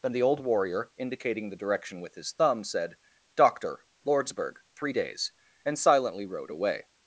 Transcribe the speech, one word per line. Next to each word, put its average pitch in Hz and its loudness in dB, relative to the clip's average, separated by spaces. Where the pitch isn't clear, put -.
Then 127 -2
the 123 2
old 139 4
warrior, 107 0
indicating 120 -4
the 98 -10
direction 98 -4
with 85 -12
his 82 -10
thumb, 127 2
said" 85 -4
Doctor, 110 2
Lordsburg, 131 0
three 147 -4
days," - -4
and 147 -2
silently 127 4
rode 87 -8
away. 80 -2